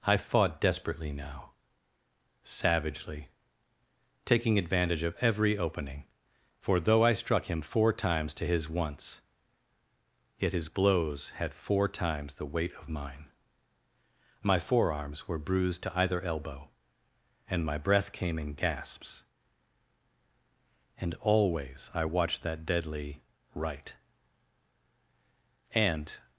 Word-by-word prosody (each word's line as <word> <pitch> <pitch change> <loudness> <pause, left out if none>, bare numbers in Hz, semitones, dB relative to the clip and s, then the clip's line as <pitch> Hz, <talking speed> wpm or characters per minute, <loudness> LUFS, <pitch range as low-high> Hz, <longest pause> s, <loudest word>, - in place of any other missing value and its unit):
I - - +5
fought - - +2
desperately 80 -2 0
now, 70 -1 -10 0.9
savagely, 75 -2 -1 1.0
taking 115 -2 +4
advantage 90 -3 +2
of 85 0 -1
every 105 -3 +3
opening, 75 -4 -4 0.5
for 95 -2 +2
though 110 +6 +5
I 120 0 +7
struck - - +1
him 80 -1 -2
four 110 +8 +3
times 80 -7 0
to - - -3
his 85 -2 +1
once, 80 -3 -4 1.2
yet - - 0
his 80 -3 -2
blows 85 -6 +2
had - - -3
four 100 0 +1
times 75 -6 -3
the 75 - -7
weight 80 +4 -2
of - - -16
mine; 70 -1 -8 1.1
my - - +4
forearms 75 0 0
were 85 - -2
bruised 90 +2 0
to - - -4
either 90 -1 +2
elbow, 80 -4 -5 0.8
and 85 -2 0
my 75 -1 -1
breath 100 +6 +3
came 85 -3 -3
in 75 -1 -6
gasps; - - -4 1.7
and 85 -2 -3
always 85 - +1
I 80 - 0
watched 85 +1 0
that 80 -1 -5
deadly 75 -5 -3 0.3
"right." 75 -2 -6 1.8
And 85 -9 +2
80 Hz, 115 wpm, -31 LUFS, 75-95 Hz, 1.8 s, I